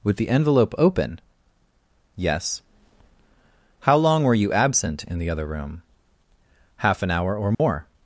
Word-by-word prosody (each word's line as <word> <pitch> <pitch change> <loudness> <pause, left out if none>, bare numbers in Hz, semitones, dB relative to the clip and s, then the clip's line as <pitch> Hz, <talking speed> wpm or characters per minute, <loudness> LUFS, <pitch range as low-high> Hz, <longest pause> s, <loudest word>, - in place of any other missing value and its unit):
"With 105 -1 0
the 115 0 -3
envelope 130 -3 +3
open?" 165 - +1 0.9
"Yes." - - -3 1.2
"How 140 +2 +5
long 155 0 +3
were 125 -3 +4
you 105 -3 +1
absent 120 - +1
in 85 0 -8
the 85 0 -4
other 80 -2 -5
room?" 75 +2 -10 0.9
"Half - - 0
an 90 - -1
hour 90 +4 -2
or 100 -1 -2
more." 115 - 0
105 Hz, 140 wpm, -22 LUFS, 85-135 Hz, 1.2 s, How